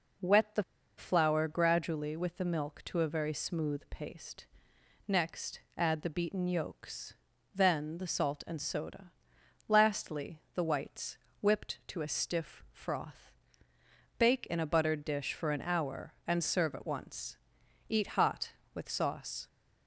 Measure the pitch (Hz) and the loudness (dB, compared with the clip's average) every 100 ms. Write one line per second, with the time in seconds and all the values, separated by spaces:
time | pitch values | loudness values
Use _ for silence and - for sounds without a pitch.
0 | _ _ 180 208 - - - _ _ - | _ _ 4 4 6 -4 -4 _ _ -18
1 | - 175 156 156 156 165 170 170 165 156 | 2 4 4 4 0 2 4 4 2 -4
2 | 147 160 175 - 175 165 147 - - 175 | -4 -2 -4 -2 0 0 -2 -6 -4 0
3 | 160 160 151 151 - 165 151 143 - - | 2 0 -2 -2 -2 0 0 -2 -6 -8
4 | 156 - - - - - _ _ _ _ | -8 -10 -14 -16 -18 -20 _ _ _ _
5 | - 190 165 - - - _ - 165 156 | 0 2 2 -4 -10 -10 _ 0 2 2
6 | 165 151 170 185 180 180 - - - - | 0 -2 -2 0 0 0 -2 -8 -12 -12
7 | - - _ _ _ 190 190 156 151 170 | -12 -16 _ _ _ 4 4 4 -2 -6
8 | 185 - 147 151 - 160 - 151 160 - | -4 0 0 -2 -6 -4 -2 -4 -4 -12
9 | 180 _ _ _ _ _ - 214 214 208 | -18 _ _ _ _ _ 4 6 6 2
10 | - 151 135 156 _ - 165 143 - - | -6 -6 -6 -10 _ -2 0 0 -2 -8
11 | - - _ _ 202 214 - - - 175 | -10 -10 _ _ 2 2 0 -12 -8 -6
12 | 156 - - 170 160 - - - - 135 | -4 -2 0 -2 -2 -14 -20 -10 -4 -4
13 | 151 - - _ _ _ _ _ _ - | -6 -14 -20 _ _ _ _ _ _ -20
14 | _ _ 233 262 - 170 156 160 156 151 | _ _ 4 4 0 -2 2 2 2 0
15 | 147 143 - - 156 147 175 175 143 - | -2 -2 -4 -4 -2 -2 0 -2 -2 -6
16 | - _ - 175 - - 160 - - 147 | -12 _ -2 0 2 2 0 -2 -6 -6
17 | - - - - _ _ _ _ _ 220 | -6 -10 -12 -14 _ _ _ _ _ 0
18 | 202 - 156 - - - _ - - - | 0 2 2 0 -12 -14 _ -12 -6 -2
19 | 151 151 - - - _ _ _ | -2 -2 -10 -10 -12 _ _ _